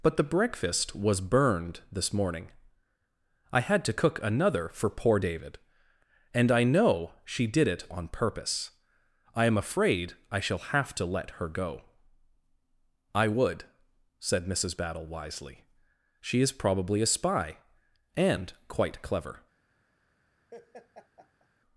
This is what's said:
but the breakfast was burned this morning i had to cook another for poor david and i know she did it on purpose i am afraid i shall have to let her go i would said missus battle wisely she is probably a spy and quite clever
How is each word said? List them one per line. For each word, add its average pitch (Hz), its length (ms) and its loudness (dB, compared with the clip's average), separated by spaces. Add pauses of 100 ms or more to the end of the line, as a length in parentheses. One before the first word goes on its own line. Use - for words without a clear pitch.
but 156 160 2
the 165 60 2
breakfast 165 720 -2
was 101 260 2
burned 95 600 2 (100)
this - 220 -4
morning 90 380 -2 (1000)
i 127 60 4
had 196 260 2
to - 80 2
cook - 300 2
another 110 460 2
for - 200 -2
poor 107 300 4
david 85 420 -4 (760)
and 120 180 4
i 120 120 6
know 127 500 4 (120)
she - 220 -2
did 135 200 4
it 87 220 -2
on 87 180 -8
purpose - 640 -4 (640)
i 117 120 4
am 113 100 4
afraid 101 560 0 (180)
i 101 80 -2
shall 95 200 -2
have - 360 -2
to 90 120 -2
let 90 240 -4
her 85 180 -6
go 82 320 -6 (1300)
i 110 120 4
would 107 380 0 (540)
said 90 280 -2
missus 92 280 -2
battle 82 320 -8
wisely 76 580 -12 (560)
she 120 200 0
is 131 120 2
probably 98 480 2
a 113 60 4
spy 117 500 -2 (580)
and 123 380 0 (140)
quite - 340 -2
clever - 400 -6 (2250)